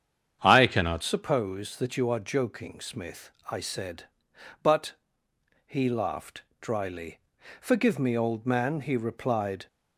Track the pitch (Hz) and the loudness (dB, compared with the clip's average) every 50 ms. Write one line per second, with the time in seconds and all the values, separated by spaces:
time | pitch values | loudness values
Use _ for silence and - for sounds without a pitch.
0 | _ _ _ _ _ _ _ _ - 95 110 127 127 113 - 107 87 85 85 82 | _ _ _ _ _ _ _ _ 8 8 10 10 8 6 4 2 2 2 0 -2
1 | - - - - - - 151 123 107 95 95 98 104 - - - 131 123 - - | -2 -4 -4 -4 0 0 0 0 0 -2 -6 -8 -10 -12 -6 -6 -6 -4 -2 -2
2 | 123 120 120 113 104 - - 139 123 107 - - - 82 - - - - - 113 | 0 0 0 -2 -4 -2 -2 -2 -2 -2 -6 -12 -16 -16 -14 -14 -14 -12 -10 -10
3 | 87 82 - - - - _ _ _ - - 98 - - - 117 95 92 85 - | -10 -10 -12 -14 -20 -20 _ _ _ -8 -8 -8 -6 -8 -8 -8 -8 -8 -10 -14
4 | - _ _ _ _ _ _ - - - - _ _ 156 156 151 - - - _ | -18 _ _ _ _ _ _ -20 -20 -20 -20 _ _ 4 4 4 0 -10 -16 _
5 | _ _ _ _ _ _ _ _ _ _ _ _ _ _ - 139 131 123 120 113 | _ _ _ _ _ _ _ _ _ _ _ _ _ _ -4 -2 0 0 0 -2
6 | 98 85 76 - - - _ - _ _ _ _ - - 117 104 98 92 90 85 | -2 -4 -4 -6 -10 -14 _ -20 _ _ _ _ -6 -4 -4 -4 -4 -6 -8 -8
7 | 82 82 - _ _ _ _ _ - - - - - - 254 208 - 240 165 135 | -10 -12 -14 _ _ _ _ _ -20 -20 -20 -18 0 0 2 4 4 2 2 2
8 | 135 123 117 117 117 117 113 110 110 127 123 123 123 135 160 151 120 147 135 117 | 0 0 2 2 0 0 -2 -2 0 0 2 2 2 0 -2 -4 -2 -2 -2 -2
9 | 113 117 110 - - 135 120 110 101 101 98 92 - _ _ _ _ _ _ | -2 -4 -6 -4 -2 0 0 0 0 -4 -6 -8 -10 _ _ _ _ _ _